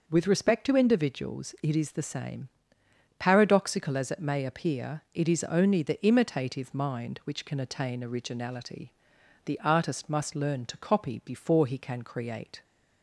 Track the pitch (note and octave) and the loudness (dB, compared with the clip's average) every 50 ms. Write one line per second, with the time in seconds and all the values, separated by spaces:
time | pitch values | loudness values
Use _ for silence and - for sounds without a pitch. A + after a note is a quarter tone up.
0 | _ _ D#3 E3+ E3 F#3+ G3 - - - A#3 A3+ _ - C4 C4 B3+ A#3 A#3+ F3 | _ _ 0 2 4 4 2 4 4 2 2 2 _ 2 4 4 6 6 4 4
1 | D#3 C#3 - - - B2 A#2 C3+ C3+ - - _ - D3+ D3+ D#3 D#3 C#3 - - | 2 -2 -2 -4 -8 -8 -8 -8 -10 -12 -12 _ -2 0 0 0 -2 -2 -4 -8
2 | - - - C3+ B2 B2 B2 A#2 C3+ - _ _ _ _ _ _ _ _ _ _ | -8 -6 -8 -8 -8 -8 -10 -10 -12 -14 _ _ _ _ _ _ _ _ _ _
3 | _ _ _ _ - F#3 F#3+ G#3 G#3+ F#3 G3+ F#3+ - - - G3 - - C3+ C3+ | _ _ _ _ 4 6 6 6 8 6 6 4 4 0 -6 -4 -4 -2 -4 -4
4 | C3 - - - D#3+ C#3+ C#3+ C#3+ C3+ C3 _ - - E3+ C#3+ B2 A#2 B2+ C#3+ D#3+ | -2 -4 -6 -4 -4 -2 -2 -2 -4 -6 _ -4 -2 -2 -2 -2 -4 -8 -10 -12
5 | _ _ _ - E3 D#3+ E3+ D#3+ - - D#3 E3+ F#3+ G3+ G3+ F3 C3+ - D3+ - | _ _ _ -2 2 2 2 0 0 0 2 2 4 4 4 2 0 -2 -4 2
6 | - G#3 A#3 B3 A#3 - - C#3+ C3 B2+ - C3+ B2+ - - C#3 C#3+ C#3+ C3 A#2 | 2 4 4 4 2 2 -2 -4 -4 -4 -6 -8 -10 -6 -4 -4 -2 -2 -2 -6
7 | A#2 A#2+ C3 - _ - D3 - - - D3+ C#3 C3 - - - C#3 B2+ A#2+ B2 | -6 -8 -10 -8 _ -8 -8 -8 -8 -6 -4 -4 -4 -6 -6 -6 -6 -4 -4 -6
8 | B2 A#2 B2 A#2+ - - B2 A#2+ A#2+ A#2+ B2+ B2 A#2 - - - - B2+ _ _ | -6 -6 -6 -6 -6 -6 -8 -6 -6 -6 -8 -10 -12 -14 -14 -14 -14 -16 _ _
9 | _ _ _ _ _ _ _ _ _ - C#3+ - - D3+ D#3 E3 E3 - C3 - | _ _ _ _ _ _ _ _ _ -6 -6 -2 2 4 4 4 4 0 -6 -6
10 | - - D3+ D3+ C#3 - - D3 C#3+ D3 C#3+ B2+ A#2+ - - - - - G#3+ G#3 | -4 -2 -2 -2 -2 -2 -4 -2 -2 0 -2 -2 -6 -10 -12 -14 0 2 2 2
11 | - C#3+ A2 A2+ _ - B2 - - - E3 D#3+ D3+ A#2 C#3 C3 - - B2 A#2+ | 2 -4 -8 -8 _ -12 -12 -8 2 4 6 6 6 4 0 -8 -6 -6 -8 -8
12 | A2+ - - B2 A#2 A#2 A2+ A2 - _ - - _ _ _ _ _ _ _ _ | -8 -8 -8 -8 -6 -6 -8 -10 -10 _ -16 -20 _ _ _ _ _ _ _ _